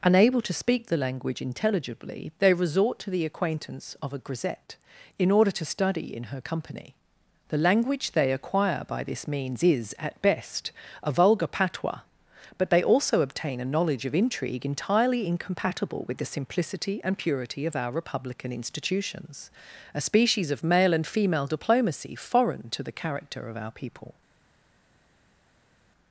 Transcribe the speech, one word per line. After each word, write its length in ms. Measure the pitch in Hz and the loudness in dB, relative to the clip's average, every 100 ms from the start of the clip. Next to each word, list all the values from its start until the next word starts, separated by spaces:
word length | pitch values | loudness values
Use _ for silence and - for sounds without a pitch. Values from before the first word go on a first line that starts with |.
Unable 380 | 180 185 226 254 | 6 8 8 6
to 120 | - | -2
speak 340 | - - 247 - | -2 0 0 0
the 100 | 156 | 0
language 460 | 131 131 131 123 | 0 -2 -4 -4
intelligibly, 880 | 131 123 160 185 135 117 - - 160 _ | -6 -2 0 0 -4 -10 -10 -10 -10 _
they 160 | 196 | 4
resort 420 | 180 175 160 220 - | 4 2 2 2 0
to 120 | - | -4
the 140 | 180 | -2
acquaintance 720 | 156 - 170 156 - 131 - - | -2 -2 -2 -2 -6 -12 -12 -8
of 120 | 139 | -8
a 60 | 135 | -6
grisette, 560 | - 131 185 - - - _ - - - | -6 -4 -4 -6 -14 -20 _ -20 -20 0
in 100 | 185 | 4
order 220 | 208 208 | 6 4
to 140 | - | 2
study 500 | 156 - 190 175 - | -6 0 0 0 -6
in 100 | 117 | -8
her 160 | 110 135 | -8 -8
company. 540 | - 165 - - - _ _ _ _ _ _ | -4 -6 -4 -12 -14 _ _ _ _ _ _
The 100 | 147 | 2
language 520 | 170 214 240 277 - | 4 4 2 -2 0
they 200 | 165 135 | 2 2
acquire 520 | 135 - 196 202 135 | 0 0 0 0 -2
by 200 | - 123 | -4 -6
this 240 | 123 131 - | -4 -6 -4
means 360 | 143 131 127 | -4 -4 2
is, 300 | 175 135 110 - | 4 4 -2 -6
at 220 | 151 - | -8 0
best, 480 | 202 147 - - - - - - | 2 2 -4 -10 -10 -14 -20 -6
a 80 | - | -2
vulgar 340 | 139 185 214 | 4 6 6
patois; 540 | 160 - 190 - - - - _ _ - - - | 0 0 0 0 -6 -6 -14 _ _ -20 -20 -4
but 140 | 185 | 4
they 100 | 180 | 4
also 400 | - 254 - 202 | 6 4 4 2
obtain 400 | 139 - 156 123 | 0 -2 -6 -4
a 100 | 127 | -2
knowledge 360 | 151 170 131 131 | 0 2 0 0
of 80 | |
intrigue 500 | 147 240 - - 127 | 2 0 0 -4 -4
entirely 600 | 139 143 - 208 254 247 180 | -4 -4 0 2 2 0 -2
incompatible 760 | 175 - 180 180 - - - - | -4 -4 -4 -4 -2 -6 -6 -6
with 100 | 127 | -6
the 80 | |
simplicity 720 | 143 - 135 - 165 - - 202 | -6 -6 -4 -4 -4 -6 -6 -4
and 120 | 180 | -4
purity 520 | 196 170 139 120 - 156 | -4 -2 -4 -4 -6 -4
of 80 | |
our 160 | 143 123 | -4 -4
republican 600 | 127 - 131 127 123 127 | -6 -6 -6 -6 -8 -8
institutions 1000 | 120 117 - - 190 - - - 143 - - - - - | -8 -8 -8 -4 -2 -4 -10 -14 -16 -18 -20 -20 -20 -10
a 80 | 147 | -6
species 480 | - 214 233 - 156 | 2 4 4 2 0
of 140 | 139 | 0
male 320 | 160 180 185 | 4 6 6
and 100 | 165 | 4
female 400 | 156 220 202 156 | 0 0 2 2
diplomacy 680 | 139 156 - 240 220 - - | 0 -2 4 4 4 -2 -10
foreign 560 | - - 240 226 135 117 | -12 2 4 4 -2 -8
to 100 | - | -8
the 100 | 127 | -8
character 560 | - 165 143 - - 113 | -6 -6 -6 -8 -10 -8
of 80 | |
our 140 | 113 110 | -8 -8
people. 460 | - 123 - - _ _ _ _ _ _ _ _ _ _ _ _ _ _ _ _ _ _ _ _ | -8 -12 -10 -18 _ _ _ _ _ _ _ _ _ _ _ _ _ _ _ _ _ _ _ _